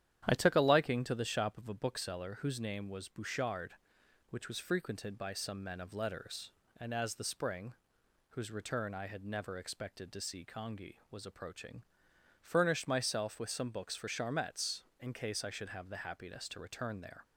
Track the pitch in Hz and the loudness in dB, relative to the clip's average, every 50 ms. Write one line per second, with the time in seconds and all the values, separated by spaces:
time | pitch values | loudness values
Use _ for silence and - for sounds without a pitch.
0 | _ _ _ _ - - - - - 175 - 160 139 139 143 156 151 - 123 120 | _ _ _ _ 6 6 6 8 8 8 8 10 10 12 10 10 10 6 2 2
1 | 127 - 127 113 117 - - 123 107 107 - - 117 110 101 101 - 127 - - | 2 0 2 2 2 2 4 4 2 2 0 -2 -6 -6 -4 0 0 0 0 0
2 | - 95 92 90 90 95 104 - - 143 131 120 113 107 101 101 101 98 98 95 | -4 -2 -2 -2 -2 -4 -4 -2 -2 -2 0 0 -2 0 0 -2 -4 -4 -6 -6
3 | 95 - _ - 107 - - - 131 120 101 92 87 92 - - _ _ _ _ | -8 -8 _ -6 -6 -2 0 2 2 2 2 -2 -4 -6 -10 -20 _ _ _ _
4 | _ _ _ _ _ _ - 120 - - 110 - - - 180 185 - - 107 - | _ _ _ _ _ _ -8 -6 -6 -4 -6 -6 0 2 0 0 2 -2 -6 -4
5 | - 104 101 101 98 98 98 - - - 101 98 95 98 92 90 90 90 101 104 | -4 -6 -6 -4 -4 -4 -4 -4 -4 -4 -4 -4 -4 -4 -4 -6 -6 -6 -2 0
6 | 110 107 92 - - - - - - - _ _ _ _ _ - 120 117 117 117 | 0 0 0 -4 -8 -8 -8 -10 -10 -12 _ _ _ _ _ -8 -4 -2 0 0
7 | 117 110 - - 107 - - _ 147 120 95 90 98 123 - _ _ _ _ _ | 0 0 -2 -2 -4 -4 -2 _ 0 0 0 -2 -6 -10 -12 _ _ _ _ _
8 | _ _ _ _ _ _ - 135 110 104 110 104 - - 139 123 107 104 98 95 | _ _ _ _ _ _ -6 -6 -4 -2 -4 -6 -2 0 0 0 0 0 -2 -4
9 | 98 98 104 95 98 101 107 107 101 - 95 92 90 - - _ 107 95 _ - | -4 -4 -6 -6 -4 -2 -2 -2 -2 -2 -6 -6 -6 -8 -6 _ -6 -8 _ -10
10 | 95 90 - 101 - - - 92 82 - - 110 110 113 110 98 92 - - - | -10 -8 -6 -6 -4 -4 -6 -6 -10 -8 -6 -6 -4 -4 -4 -6 -8 -10 -12 -16
11 | - _ - 104 95 98 - - 95 85 - - - - - - - _ _ _ | -16 _ -12 -10 -10 -10 -8 -8 -8 -8 -8 -8 -12 -10 -12 -12 -14 _ _ _
12 | _ _ _ - - - - _ _ - - 170 175 170 160 - - - 131 131 | _ _ _ -20 -20 -20 -20 _ _ 4 6 6 6 6 4 2 2 2 2 4
13 | 127 - - 113 107 107 - - 117 - - - 127 120 110 104 92 - - - | 4 2 2 2 0 0 -2 -4 -4 -4 -2 -2 -2 -2 -2 -4 -4 -4 -6 -4
14 | - 104 - - 120 117 139 160 113 87 - - - - - - - _ _ _ | -4 -4 -2 0 0 2 2 0 0 -2 -2 -2 -2 -2 -2 -4 -6 _ _ _
15 | 127 127 120 - 123 107 104 - - 101 - - 104 92 92 95 90 92 101 95 | -8 -6 -4 -2 -2 0 0 0 -2 -4 -4 -6 -6 -6 -6 -8 -6 -6 -8 -6
16 | - 90 87 - 92 87 101 - - - - - - - - - 127 117 107 95 | -6 -6 -6 -6 -8 -10 -8 -8 -8 -8 -8 -8 -8 -10 -4 -4 -2 -2 -2 -4
17 | 87 - - - - _ _ | -6 -10 -12 -14 -18 _ _